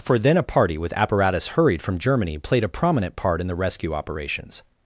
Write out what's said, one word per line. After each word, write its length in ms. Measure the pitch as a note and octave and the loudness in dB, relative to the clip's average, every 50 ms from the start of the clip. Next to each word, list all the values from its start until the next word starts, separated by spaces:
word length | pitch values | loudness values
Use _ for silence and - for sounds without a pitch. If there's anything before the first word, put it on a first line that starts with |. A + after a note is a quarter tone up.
For 160 | _ - C3+ | _ 2 0
then 200 | A#2 G#2 C#3 E3 | 4 4 4 4
a 60 | F3+ - | 4 2
party 340 | - - C#3+ A2+ E2+ D#2+ | 2 2 2 4 4 2
with 160 | D2+ E2+ E2+ - | -4 -4 -4 0
apparatus 560 | - G#2+ - G#2+ G2 G2 F#2+ F#2 E2 - - | 0 0 2 2 2 2 2 2 0 -2 -2
hurried 320 | - - E3+ C#3 F2+ D#2+ | 0 2 2 4 2 0
from 180 | - - F#2+ F2 | -2 -4 -4 -2
Germany 380 | - B2 C#3 B2 G2+ E2 D2+ | 0 0 0 0 0 -2 -4
played 260 | D2+ - - C3+ B2 G#2+ | -8 -4 0 0 0 0
a 60 | F#2+ | -2
prominent 460 | - - E3+ F3 E3+ B2+ F#2 E2+ - | -2 -2 0 2 2 0 0 -2 -6
part 240 | - - F#2+ E2+ E2 | -2 0 0 0 0
in 80 | F2+ | -2
the 80 | F2+ F2+ | -4 -2
rescue 380 | E2+ F#2 F2+ - - - E2 D2+ | -2 0 -2 -2 -2 -2 -4 -4
operations. 680 | D2 - - D#2 D#2 D2 - - - - - - - _ _ _ _ _ | -4 -6 -6 -8 -8 -6 -8 -8 -8 -8 -8 -8 -8 _ _ _ _ _